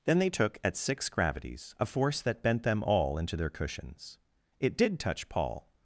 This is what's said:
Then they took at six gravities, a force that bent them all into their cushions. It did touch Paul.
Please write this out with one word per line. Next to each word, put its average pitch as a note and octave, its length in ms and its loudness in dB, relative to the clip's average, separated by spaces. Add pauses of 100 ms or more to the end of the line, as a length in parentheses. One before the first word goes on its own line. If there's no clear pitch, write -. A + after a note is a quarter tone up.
Then E3 140 4
they F#3 100 2
took A2 340 0
at F#2 120 0
six - 340 -4
gravities, C#2+ 680 -2
a B2 60 2
force C#3 360 0
that A#2+ 200 -2
bent A#2 220 2
them G#2+ 200 2
all D#2 340 2
into F2 200 -2
their D#2+ 120 0
cushions. - 680 -8 (420)
It - 180 0
did G#3+ 220 2
touch - 300 -4
Paul. B1+ 420 -4 (140)